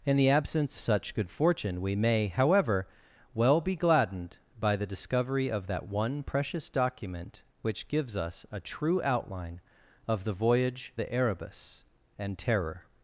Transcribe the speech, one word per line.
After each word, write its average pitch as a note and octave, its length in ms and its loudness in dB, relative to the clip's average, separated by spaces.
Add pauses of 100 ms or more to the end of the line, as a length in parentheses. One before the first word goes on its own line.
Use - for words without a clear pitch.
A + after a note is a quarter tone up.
In C#3 120 4
the C3+ 120 6
absence D3 480 2
such - 380 0
good G2+ 160 -2
fortune G#2+ 500 0
we G2 160 0
may, A2 320 2
however, C3 600 2 (460)
well B2+ 260 4
be F3+ 160 -2
gladdened G#2+ 640 2 (220)
by G#2+ 160 2
the G2+ 100 -2
discovery B2+ 640 -2
of G2 180 -4
that F#2+ 200 -4
one A2+ 360 -2
precious - 460 -4
document G2 720 -4 (200)
which - 260 -2
gives C3 280 -2
us E2+ 360 -4
a G#2 80 -6
true E3 420 -2
outline F2+ 580 -2 (480)
of G#2 160 0
the G#2+ 80 -2
voyage B2 640 0
the - 160 -4
'Erebus' - 720 -4 (340)
and G2 200 -4
'Terror.' F2+ 460 -2 (200)